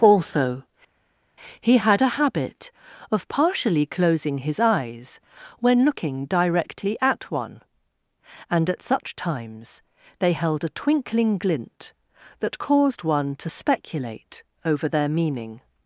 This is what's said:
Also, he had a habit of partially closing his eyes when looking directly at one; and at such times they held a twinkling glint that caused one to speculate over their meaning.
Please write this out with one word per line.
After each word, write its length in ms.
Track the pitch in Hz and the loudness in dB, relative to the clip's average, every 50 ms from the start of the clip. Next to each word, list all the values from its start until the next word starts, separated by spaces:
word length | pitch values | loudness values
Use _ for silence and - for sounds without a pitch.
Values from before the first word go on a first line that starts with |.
Also, 600 | 233 208 208 190 160 - - 156 131 127 123 131 - _ _ _ - _ _ _ _ _ _ _ _ _ _ - - - - _ | 8 8 6 6 4 0 0 0 0 0 -2 -6 -10 _ _ _ -20 _ _ _ _ _ _ _ _ _ _ -20 -20 -20 -20 _
he 180 | - 226 254 | 2 4 4
had 220 | 233 190 220 202 202 | 4 6 4 4 4
a 160 | 262 254 - | 2 0 2
habit 540 | - 302 269 - 165 131 - _ _ - - _ _ - - - - - - | 0 0 0 0 -2 -4 -4 _ _ -14 -14 _ _ -20 -20 -20 -20 -6 -4
of 180 | 214 202 - | -4 -4 -2
partially 580 | _ - - 302 349 370 - - 226 175 151 147 | _ 0 0 2 2 0 0 -2 0 2 2 0
closing 540 | - - - 180 170 165 156 - 156 139 135 | 0 0 0 2 2 2 2 0 -4 -4 -4
his 200 | 123 156 147 - | -4 -4 -2 2
eyes 600 | 226 226 214 160 127 117 120 117 123 - - - _ _ _ - - - - | 2 2 2 0 -2 -6 -10 -14 -16 -18 -20 -20 _ _ _ -20 -20 -20 -12
when 260 | _ 233 247 247 247 254 | _ 2 4 4 6 4
looking 420 | 294 277 - - 147 131 135 139 | 2 2 0 -4 -4 -4 -4 -4
directly 720 | 139 190 175 180 175 170 175 160 - - - - 196 220 - | 0 0 2 2 2 2 0 -2 -4 -10 -6 -4 -4 -2 0
at 300 | 254 269 220 - - - | 0 0 0 -2 -6 -6
one; 300 | 165 135 117 - - 113 _ _ _ _ _ _ _ _ _ _ _ _ _ - - - - _ | -6 -6 -6 -6 -12 -20 _ _ _ _ _ _ _ _ _ _ _ _ _ -20 -20 -20 -6 _
and 200 | 180 165 165 160 | 0 0 2 0
at 120 | 180 - | -2 -6
such 340 | - - 233 - _ - - | -2 -2 -2 -2 _ -8 -12
times 680 | - - 175 151 123 117 113 110 110 117 - - - _ _ _ _ _ - _ _ | -8 -6 -6 -6 -6 -8 -12 -14 -14 -16 -16 -18 -18 _ _ _ _ _ -20 _ _
they 120 | - 180 | 0 0
held 320 | 165 - 170 165 156 151 - | 2 2 0 0 0 0 -2
a 60 | 156 | -6
twinkling 680 | _ - - - 311 294 247 - 220 233 233 220 208 175 | _ -2 0 2 2 2 0 0 0 2 2 2 0 0
glint 520 | - 190 170 123 113 - _ _ - - _ _ _ _ _ _ - - - | 0 0 0 -2 -4 -10 _ _ -16 -16 _ _ _ _ _ _ -20 -20 -10
that 220 | _ - - - - | _ -6 -6 -6 -8
caused 420 | - - 285 285 285 277 - - | 0 2 4 4 4 2 0 -2
one 320 | - 160 151 143 143 143 139 | -2 0 0 0 0 -2 -6
to 160 | - - 165 | -6 -8 -10
speculate 960 | - - - - 269 - - - - 151 127 117 110 - _ _ - - _ _ _ _ | -10 -4 0 0 0 0 -2 -8 -6 -6 -6 -6 -10 -12 _ _ -18 -18 _ _ _ _
over 280 | _ 165 151 143 - 147 | _ -2 0 0 0 -2
their 180 | 165 151 147 147 | 0 0 0 0
meaning. 540 | 151 165 170 156 139 123 113 113 110 117 _ _ _ _ _ | 0 0 0 0 -2 -4 -8 -10 -14 -18 _ _ _ _ _